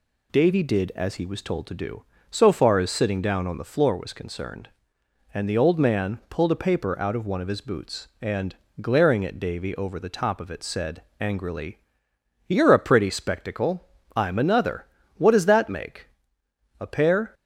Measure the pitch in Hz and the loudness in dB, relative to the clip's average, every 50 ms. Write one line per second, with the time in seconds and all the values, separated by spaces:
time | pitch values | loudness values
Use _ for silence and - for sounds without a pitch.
0 | _ _ _ _ _ _ - 135 156 185 180 196 175 131 110 98 95 85 - - | _ _ _ _ _ _ 2 4 4 4 4 2 0 2 2 0 0 0 -4 -4
1 | 90 95 - - 87 92 98 101 - - 92 82 85 - - - 90 58 53 - | -4 -4 -4 -6 -8 -8 -8 -10 -6 -6 -6 -6 -6 -10 -10 -8 -8 -10 -10 -12
2 | _ _ _ _ _ _ - - 233 208 180 - 139 113 104 95 92 90 - - | _ _ _ _ _ _ 2 6 6 6 6 6 6 6 6 4 2 0 0 0
3 | 131 101 98 95 90 104 101 92 90 90 85 78 - - - 143 147 131 95 85 | 0 0 0 -2 0 -2 -2 -2 -2 -4 -6 -8 -10 -10 -2 0 2 2 2 -2
4 | - - - - - - - - 73 60 - - - - _ _ _ _ _ _ | -6 -12 -14 -14 -14 -14 -10 -10 -10 -10 -10 -14 -16 -20 _ _ _ _ _ _
5 | _ _ _ _ _ _ - 101 101 101 104 113 131 170 180 160 143 123 110 101 | _ _ _ _ _ _ -6 -4 -2 0 2 4 4 4 4 4 2 2 2 2
6 | 95 95 113 - _ _ - - 165 170 160 - - 190 180 - - 98 87 - | 0 -2 -6 -8 _ _ -2 0 0 0 0 -2 0 -2 -2 0 0 -4 -4 -2
7 | 98 101 107 120 107 101 95 92 90 92 101 98 _ - 95 69 - - - - | -4 -4 -4 -4 -4 -4 -6 -4 -4 -6 -6 -8 _ -8 -8 -8 -8 -12 -14 -14
8 | - _ _ _ - 107 104 98 95 92 - _ _ _ _ - 104 117 120 147 | -14 _ _ _ -6 -4 -4 -2 -4 -6 -8 _ _ _ _ -10 -4 0 2 4
9 | 175 160 123 104 95 - - 95 98 90 87 87 90 98 - - 98 95 95 - | 4 4 4 2 -2 -4 -6 -6 -4 -4 -4 -4 -6 -6 -4 -4 -6 -6 -6 -8
10 | - 87 - - 123 113 98 - 101 92 82 - - - - 98 85 80 82 85 | -10 -10 -8 -4 -4 -4 -4 -4 -10 -12 -12 -12 -12 -8 -6 -6 -6 -6 -8 -12
11 | _ _ _ _ 101 104 101 95 90 87 82 78 78 78 - _ _ _ _ _ | _ _ _ _ -6 -4 -4 -4 -6 -6 -8 -8 -10 -10 -14 _ _ _ _ _
12 | _ _ _ _ _ _ _ _ _ _ 190 240 320 285 151 117 - - 135 113 | _ _ _ _ _ _ _ _ _ _ 0 4 6 8 6 6 6 4 4 4
13 | 101 95 - - - - 90 - _ 95 - - 117 156 185 175 _ _ _ _ | 4 2 -4 -6 -4 -6 -6 -6 _ -12 -6 -2 -2 -2 -2 -6 _ _ _ _
14 | _ _ _ 117 104 90 90 107 131 175 214 240 196 87 - - - _ _ _ | _ _ _ -2 -2 -2 0 -2 0 2 2 0 0 -2 -6 -8 -14 _ _ _
15 | _ _ _ - 151 214 226 214 165 190 208 220 220 - 98 - - - _ - | _ _ _ 2 4 4 4 4 4 4 4 4 2 -2 -8 -8 -8 -12 _ -20
16 | - _ _ _ _ _ _ _ _ _ _ _ _ _ _ _ 104 - - - | -20 _ _ _ _ _ _ _ _ _ _ _ _ _ _ _ -14 -8 -2 0
17 | 151 165 180 202 220 - _ _ _ | 2 2 2 0 -2 -6 _ _ _